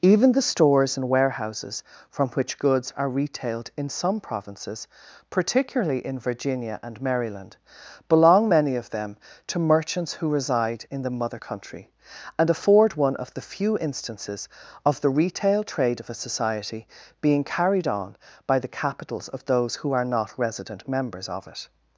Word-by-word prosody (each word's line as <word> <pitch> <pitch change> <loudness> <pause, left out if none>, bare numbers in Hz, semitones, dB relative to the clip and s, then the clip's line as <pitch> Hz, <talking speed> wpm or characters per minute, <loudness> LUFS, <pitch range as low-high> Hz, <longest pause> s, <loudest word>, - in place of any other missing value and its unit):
Even 215 +7 +8
the 270 +2 +3
stores 140 - +4
and 130 -1 -3
warehouses 130 -5 0 0.3
from 140 -2 -1
which 130 +1 -2
goods 135 -1 +2
are 140 0 0
retailed 125 -4 -4
in 145 -1 -3
some 185 +9 -1
provinces, 105 - -8 0.4
particularly 190 - 0
in 135 - -5
Virginia 125 -2 -4
and 115 -2 -12
Maryland, 120 -7 -3 0.5
belong 170 +7 +8
many 150 -8 +4
of 120 -1 -6
them 105 -1 -6 0.3
to 175 - -2
merchants 160 +1 +2
who 160 - -3
reside 120 -6 0
in 140 - -6
the 130 -1 -3
mother 120 -1 -4
country, - - -11 0.5
and 165 +1 +5
afford 205 +3 +6
one 140 -2 +2
of 125 - -10
the - - -6
few 210 +2 -1
instances 115 - -6 0.4
of 145 -1 +2
the 145 - +4
retail 190 +8 +2
trade 125 - -1
of - - -14
a 115 - -7
society 110 -2 -4 0.3
being 145 -1 +3
carried 180 +2 +1
on 100 -1 -3 0.3
by - - +4
the - - -5
capitals - - -5
of - - -11
those 125 -2 +1
who 145 - -4
are 125 -1 +1
not 115 -4 -2
resident 115 -4 -5
members 125 -9 -4
of - - -7
it. - - -11
135 Hz, 160 wpm, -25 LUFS, 115-160 Hz, 0.5 s, Even